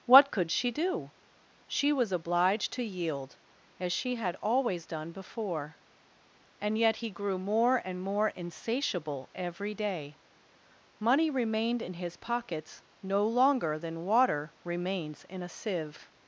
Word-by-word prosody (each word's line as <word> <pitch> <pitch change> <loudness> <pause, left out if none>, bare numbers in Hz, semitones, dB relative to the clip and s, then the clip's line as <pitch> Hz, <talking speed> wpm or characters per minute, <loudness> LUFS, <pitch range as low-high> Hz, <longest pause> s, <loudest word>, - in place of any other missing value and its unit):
What 270 +3 +11
could 175 -5 0
she 245 +6 +2
do? 350 +9 -1 0.6
She 290 +1 +2
was 245 -7 +1
obliged 180 +3 +2
to 250 - -2
yield, 165 - -4 0.4
as 180 -1 -1
she 250 +5 0
had 190 -7 -2
always 220 -7 +1
done 160 0 -5
before. 180 -5 -5 0.8
And 210 +1 0
yet 225 -1 +4
he 230 0 -4
grew 200 -1 -2
more 225 +7 +3
and 180 -1 -5
more 205 +3 +1
insatiable 175 - -3
every 185 +4 -4
day. 175 -9 -3 0.8
Money 265 +9 +4
remained 235 -3 +1
in 185 - -5
his 175 0 -5
pockets 235 -10 -4 0.2
no 195 +2 +2
longer 240 - +3
than 165 +1 -6
water 190 -9 +3
remains 175 -3 -3
in 185 0 -8
a 175 - -6
sieve. 170 -6 -5
195 Hz, 140 wpm, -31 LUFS, 170-230 Hz, 0.8 s, What